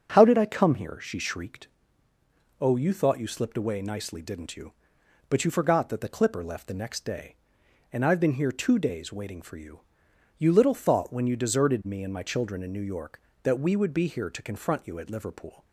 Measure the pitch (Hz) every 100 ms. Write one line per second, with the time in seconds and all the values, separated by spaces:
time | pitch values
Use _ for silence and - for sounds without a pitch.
0 | - - 220 233 214 - 180 127 82 -
1 | - 95 - 87 85 - - _ _ _
2 | _ _ _ _ _ _ 135 123 160 196
3 | 139 131 110 - 113 - 110 101 101 104
4 | - 85 82 92 80 - - _ _ _
5 | _ _ _ 139 170 175 165 165 127 113
6 | - - 220 90 85 82 - 92 117 -
7 | - 87 76 _ _ _ _ _ _ 120
8 | 135 180 165 131 139 - - 240 151 82
9 | 82 101 101 90 - 82 76 76 _ _
10 | _ _ _ _ 156 175 277 240 - 117
11 | - 123 123 120 120 135 139 120 98 98
12 | 95 95 90 127 113 92 92 101 101 90
13 | 76 - _ _ - 131 160 202 196 151
14 | 175 - 90 - - 101 - 151 - 85
15 | 80 107 98 - 82 - _